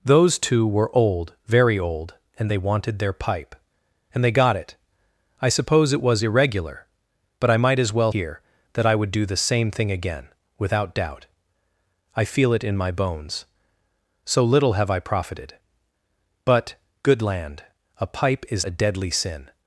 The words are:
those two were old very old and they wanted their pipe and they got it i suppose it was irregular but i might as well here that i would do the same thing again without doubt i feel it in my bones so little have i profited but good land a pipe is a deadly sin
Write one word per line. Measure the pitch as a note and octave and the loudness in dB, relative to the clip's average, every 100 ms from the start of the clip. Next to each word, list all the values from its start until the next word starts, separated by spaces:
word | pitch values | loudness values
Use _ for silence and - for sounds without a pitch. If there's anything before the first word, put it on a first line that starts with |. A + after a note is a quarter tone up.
those | B2+ D3 F3 - | 6 6 6 2
two | - A#2+ | 0 2
were | A2 G#2 A2 | 2 0 2
old | B2+ A2 F2+ E2+ _ | 2 2 0 -6 _
very | - A#2+ B2 G2+ | 0 4 4 2
old | F2 D#2+ E2+ _ _ - | -2 -6 -10 _ _ -6
and | G#2+ | -4
they | G#2 | -2
wanted | F#2+ G#2 - G2+ | 0 -2 -2 -4
their | G#2 | -6
pipe | - - F2+ C#2+ - _ _ _ _ _ | -4 -6 -6 -8 -20 _ _ _ _ _
and | B2+ | 0
they | A#2+ | 2
got | A2+ B2+ | 4 2
it | F#2+ - - _ _ _ _ _ _ | 0 -6 -20 _ _ _ _ _ _
i | B2+ | -2
suppose | - B2+ D#3 D3+ | -2 2 4 4
it | C#3+ | 2
was | B2 A2+ | 2 2
irregular | A2+ A2+ C#3+ G2+ D#2 C2 _ _ _ _ _ _ | 2 2 2 -2 -8 -14 _ _ _ _ _ _
but | A#2+ | 2
i | A2+ | 4
might | B2+ C3 | 2 2
as | A2+ | 0
well | A2+ A2+ | 0 0
here | A2 E2 D2+ _ _ _ | 0 -6 -10 _ _ _
that | - A2+ | 0 2
i | |
would | A2 G#2 | 2 0
do | G#2+ | -2
the | G2+ F#2+ | -2 -2
same | - A#2+ A2 | -2 0 0
thing | - G#2 | -2 -4
again | F#2+ F2+ D2+ C2 _ _ _ | -2 -6 -8 -14 _ _ _
without | G2 G#2+ G2 | -2 -2 -2
doubt | G#2+ E2 C#2 - _ _ _ _ _ _ _ _ | -4 -6 -8 -20 _ _ _ _ _ _ _ _
i | - | -4
feel | G#2+ - B2+ | -2 2 2
it | A2+ | 2
in | G#2 G2 | 0 -2
my | F#2 | -2
bones | F2+ F#2+ D#2+ D#2 - - _ _ _ _ _ _ _ - | -2 -4 -4 -10 -14 -14 _ _ _ _ _ _ _ -4
so | - | 0
little | A#2+ C#3+ C#3 | 2 4 2
have | G2+ G2+ | 0 0
i | F#2 | -2
profited | - G2 F2 D#2+ - - _ _ _ _ _ _ _ _ | -2 -4 -4 -12 -14 -20 _ _ _ _ _ _ _ _
but | - B2 - - _ _ | 2 2 0 -20 _ _
good | - B2+ | 0 2
land | G#2+ F#2 D2+ D2 - _ _ _ | 0 -4 -8 -14 -20 _ _ _
a | - | -8
pipe | - C3+ C3 - | -2 -2 -2 -4
is | G#2 G2+ | -6 -6
a | |
deadly | F2 G#2+ F#2+ F#2+ | -2 -2 -2 -6
sin | - F#2+ D2+ C#2 _ | -6 -6 -10 -16 _